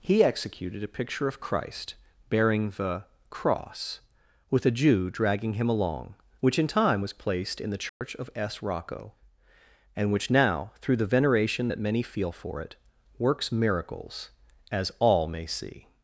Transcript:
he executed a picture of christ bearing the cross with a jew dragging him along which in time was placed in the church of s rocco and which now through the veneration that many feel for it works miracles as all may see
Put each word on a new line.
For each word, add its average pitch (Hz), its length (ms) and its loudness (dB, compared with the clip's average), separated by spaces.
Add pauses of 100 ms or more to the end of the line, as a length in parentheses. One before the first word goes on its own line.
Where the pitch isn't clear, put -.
he 208 200 6
executed 101 600 -2
a - 140 -10
picture 131 300 -4
of 135 120 -6
christ - 540 -6 (360)
bearing 110 420 4
the 95 340 -4 (240)
cross - 720 -4 (500)
with 127 160 2
a 131 60 6
jew 117 400 4
dragging 104 420 0
him 117 160 2
along 87 460 0 (240)
which 131 180 4
in 156 100 2
time 151 360 2
was 98 120 -6
placed - 460 -2
in 107 100 -6
the 101 80 -4
church - 380 -10
of 123 180 -10
s 107 300 -6
rocco 92 480 -6 (880)
and 104 160 2
which 101 180 0
now 104 480 4
through 127 180 2
the 110 160 0
veneration 123 560 2
that - 120 -2
many 107 240 0
feel 92 280 -4
for 78 300 -10
it - 140 -12 (440)
works 135 340 0
miracles - 760 -2 (420)
as 95 260 -2
all 92 300 4
may 82 180 -8
see - 400 -10 (160)